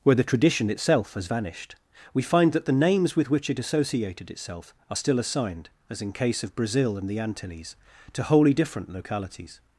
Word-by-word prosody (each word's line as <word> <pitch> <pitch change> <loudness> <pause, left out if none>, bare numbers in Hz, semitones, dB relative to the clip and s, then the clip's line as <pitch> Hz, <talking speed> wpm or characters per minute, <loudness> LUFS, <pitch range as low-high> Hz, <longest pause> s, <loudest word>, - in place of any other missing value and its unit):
Where 135 -1 +7
the 130 - +4
tradition 130 -3 +3
itself 110 +2 +1
has 95 -4 -7
vanished 105 -3 -6 0.4
we 130 - +1
find 170 +4 +4
that 160 - -2
the 145 - 0
names 170 +4 +3
with 150 -4 +1
which 145 -1 0
it 135 - -2
associated 125 - -2
itself 85 -1 -12 0.2
are - - -7
still 140 -4 +1
assigned, 110 - -4 0.2
as - - -9
in 100 -2 -7
case 120 +1 -1
of 100 -5 -9
Brazil 115 -1 0
and 95 0 -7
the 105 +2 -4
Antilles, 95 -7 -8 0.4
to - - -4
wholly 150 -1 +6
different 140 - -2
localities. 95 -3 -9
120 Hz, 190 wpm, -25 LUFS, 100-145 Hz, 0.4 s, Where